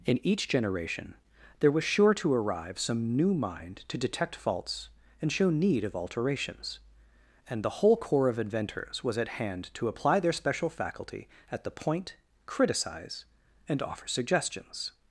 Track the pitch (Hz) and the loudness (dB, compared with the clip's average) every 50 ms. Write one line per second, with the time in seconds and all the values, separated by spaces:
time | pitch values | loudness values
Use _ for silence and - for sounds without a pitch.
0 | - - 123 123 - 175 214 202 - - - 131 113 101 95 90 82 - - - | 4 2 2 2 4 2 2 2 0 0 0 2 2 0 -2 -2 -4 -6 -6 -8
1 | 92 90 - - _ _ _ - - - - _ - 147 143 160 156 - - - | -8 -14 -16 -20 _ _ _ -20 -20 -20 -2 _ 4 6 6 4 0 2 4 6
2 | 208 214 208 - - 160 131 120 104 104 92 85 82 90 90 - - - 120 117 | 6 6 6 4 2 2 2 4 2 0 -2 -2 -6 -10 -8 -6 -2 -2 0 0
3 | 117 117 120 131 165 196 196 156 117 92 80 82 85 87 101 - - - - 123 | 0 2 2 4 4 4 2 2 0 -2 -4 -8 -12 -14 -14 -16 -10 -8 -4 -2
4 | 127 113 - - 175 170 - - - 120 95 - - - - - - - - - | -2 -4 0 -2 -2 -4 -4 -4 -2 -2 -2 -2 -4 -8 -10 -10 -12 -16 -20 -20
5 | - - - - 156 156 - - 196 185 160 151 175 202 156 113 95 101 - 90 | -20 -20 -10 -4 -2 -2 2 2 2 4 4 4 4 4 4 2 0 -2 -4 -6
6 | 87 - - 117 117 139 143 - - - - - - - - - - - _ - | -6 -4 -4 -2 -2 -2 -2 -2 -4 -8 -8 -10 -10 -10 -10 -10 -16 -20 _ -20
7 | - _ _ - _ _ _ _ _ - 127 110 107 110 - - - 214 226 226 | -20 _ _ -20 _ _ _ _ _ -8 -6 -2 -2 -2 0 6 6 6 6 6
8 | - - 151 139 135 127 113 117 113 104 107 110 110 - - - - - - - | 4 2 2 4 4 2 2 0 -4 -2 -2 -2 -2 -2 -6 -10 -10 -8 -10 -4
9 | - 127 104 113 117 - - - 113 101 92 90 90 - _ - 120 113 - - | -4 -2 0 0 -2 -4 -4 -6 -4 -4 -4 -8 -10 -12 _ -2 -2 -2 -2 0
10 | - 143 165 202 170 170 156 - - 143 131 - 175 160 - - 95 87 - - | 2 2 2 4 2 0 -2 0 -2 -2 -2 0 -4 -4 -4 -4 -6 -6 -6 -10
11 | - - 101 101 104 _ - - - - - - - 101 - - - 156 156 180 | -12 -10 -12 -14 -14 _ -20 -20 -12 -10 -10 -6 -6 -8 -10 -4 -2 -2 -2 -2
12 | 185 - - _ _ _ _ _ _ - - - 262 196 - - - - 165 165 | -4 -10 -16 _ _ _ _ _ _ -10 2 2 2 4 4 -2 -2 -4 -6 -10
13 | - - - - - _ _ _ _ _ _ _ _ - 156 135 - - 82 - | -12 -12 -14 -14 -14 _ _ _ _ _ _ _ _ -4 -2 -2 -2 -4 -6 -10
14 | - - - 131 120 - 180 - - - - - - - - - - - _ _ | -8 -4 -4 -4 0 2 2 2 2 -2 -6 -8 -12 -14 -12 -10 -10 -10 _ _
15 | _ _ | _ _